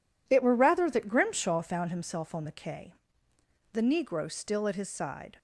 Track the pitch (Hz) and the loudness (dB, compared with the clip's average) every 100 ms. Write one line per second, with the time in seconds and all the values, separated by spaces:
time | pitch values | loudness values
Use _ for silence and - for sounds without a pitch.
0 | _ _ _ 262 247 240 277 349 349 240 | _ _ _ 4 4 6 6 6 2 0
1 | 208 240 415 - 196 165 165 175 175 175 | 0 2 2 0 -2 -2 -2 -4 -4 -6
2 | 170 170 156 170 151 - 165 147 - _ | -6 -8 -6 -8 -10 -10 -12 -12 -16 _
3 | _ _ _ _ _ _ _ 226 233 330 | _ _ _ _ _ _ _ 0 2 2
4 | 262 165 151 - - 208 208 185 196 - | 0 -4 -4 -10 -4 -2 -2 -4 -8 -6
5 | 156 - - - | -6 -8 -14 -16